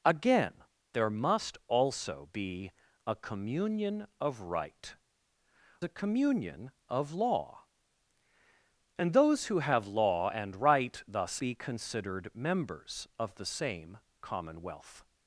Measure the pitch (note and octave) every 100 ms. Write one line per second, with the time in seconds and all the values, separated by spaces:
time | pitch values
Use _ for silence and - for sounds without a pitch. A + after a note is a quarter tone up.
0 | E3 D#3+ A#3+ B3+ G#2 - - _ _ A#2
1 | A2 G#2+ C#3+ G#3+ - - - A#2+ C3+ -
2 | - C#2+ C#2+ G#2+ F#2+ F2+ F#2+ _ _ _
3 | - A2 - G2+ G2+ D3 G#3+ G#3+ G#3 G#3
4 | G#3 _ D3 A#2+ F2+ E2+ D2+ _ - -
5 | _ _ _ _ _ _ _ _ F3 -
6 | G3+ A#3 C#4+ A#3+ F#2 C#2 B2 _ _ C3
7 | C#3+ E3+ A#3+ C#3+ C#2+ - _ _ _ _
8 | _ _ _ _ _ _ _ _ _ -
9 | F3 G#3 D4+ D4 - F#3+ C#3+ B2 G2+ G#2
10 | G#2 F2 F#2+ A2 G2+ F#2+ C#3+ C#3+ B2 -
11 | - G2+ F2 - B2+ A#2+ - A#2 - A2+
12 | G2 F#2+ F#2 A2 D3 F#3 C#3 D#2 - -
13 | - - A2 - F#2+ - C#3+ F2+ D#2+ G#2
14 | _ _ - G2 D#2+ E2 E2+ D2+ - -
15 | _ _